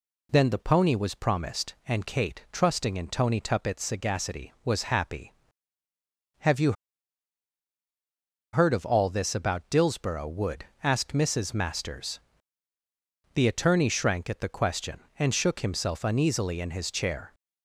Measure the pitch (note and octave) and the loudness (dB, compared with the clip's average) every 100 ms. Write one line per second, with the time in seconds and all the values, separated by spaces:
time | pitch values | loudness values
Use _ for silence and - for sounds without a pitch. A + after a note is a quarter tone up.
0 | _ _ _ C#3+ C3+ G#2 - E3 F3+ A2+ | _ _ _ 4 4 2 2 4 4 2
1 | G2+ - - F#2 D#2 - - - - A2+ | -2 -2 0 0 -2 -6 -8 -10 -4 -4
2 | - - F#2 - - - F3+ - A#2 F#2 | -2 -2 -2 -4 -14 2 2 2 -4 -4
3 | E2+ - B2 A2+ - A2 F#2+ - - G#2+ | -6 0 2 0 0 -2 -2 -4 -6 -4
4 | A2 F#2+ - D#2+ B1+ _ B2+ G#2+ - A2 | -2 -2 -4 -8 -12 _ -2 -2 0 -2
5 | E2 D2+ - _ _ _ _ _ _ _ | 0 -8 -12 _ _ _ _ _ _ _
6 | _ _ _ _ D#3 C3 D3+ - _ _ | _ _ _ _ 0 2 2 0 _ _
7 | _ _ _ _ _ _ _ _ _ _ | _ _ _ _ _ _ _ _ _ _
8 | _ _ _ _ _ C#3+ E3+ A2 - A2+ | _ _ _ _ _ 2 4 2 2 2
9 | G2 G2 F#2+ G#2 G2+ F2+ _ D3 E3+ - | 4 0 -2 0 0 -2 _ 2 2 0
10 | F#2+ D#2 D2+ F2 G2 D2+ - _ D3 C3 | -6 -4 -6 -4 -4 -4 -14 _ -2 0
11 | - C#3+ D3+ C3 F#2+ G#2+ F2 - - C2+ | 0 0 0 0 -4 -2 -2 -4 -8 -10
12 | - - _ _ _ _ _ _ _ _ | -10 -12 _ _ _ _ _ _ _ _
13 | _ _ _ - A#2 - E3 F3+ C3 - | _ _ _ 2 2 4 2 4 2 2
14 | B2+ F2+ F2 G#2+ F#2 - G2+ - - - | 0 0 -4 -6 -6 -2 -2 -2 -10 -12
15 | _ - C#3+ - F3+ - G2 F2+ - E2 | _ -2 0 2 0 0 -4 -2 -4 -2
16 | A2 A2+ D#3+ B2 F#2 E2+ F2 F2+ E2+ - | -2 2 2 0 -2 -4 -4 -6 -6 -2
17 | G2 D2 - _ _ _ | -2 -4 -10 _ _ _